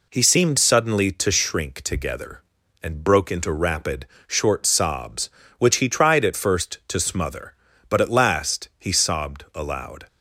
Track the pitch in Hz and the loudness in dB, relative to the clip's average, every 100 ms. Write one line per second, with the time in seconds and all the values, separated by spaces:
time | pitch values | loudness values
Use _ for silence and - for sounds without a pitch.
0 | _ 131 123 180 175 139 - 120 113 107 | _ 0 4 4 4 2 4 4 4 2
1 | 98 - 104 - - 90 73 - - 71 | 2 2 0 0 0 -4 -6 -8 -6 -4
2 | 67 62 - - _ _ _ _ 82 76 | -4 -6 -10 -16 _ _ _ _ -8 -8
3 | 82 98 95 87 90 78 85 78 78 64 | -10 -14 -10 -8 -6 -4 -4 -4 -8 -10
4 | - - _ - 110 101 - - 85 67 | -12 -20 _ -2 0 0 0 0 0 -2
5 | 58 - - _ - _ 123 - 127 - | -10 -10 -10 _ -20 _ 4 4 0 4
6 | 156 156 104 - 104 92 - - - 95 | 4 4 2 0 0 0 -2 -10 -6 -4
7 | - 90 87 - - _ _ _ _ 104 | -2 -2 -4 -6 -16 _ _ _ _ 0
8 | - 120 120 78 78 - - _ 101 90 | 4 4 4 2 -2 -6 -10 _ -2 0
9 | - 80 73 69 - 78 73 69 62 - | 0 -2 -4 -10 -12 -8 -6 -6 -8 -14
10 | - _ | -20 _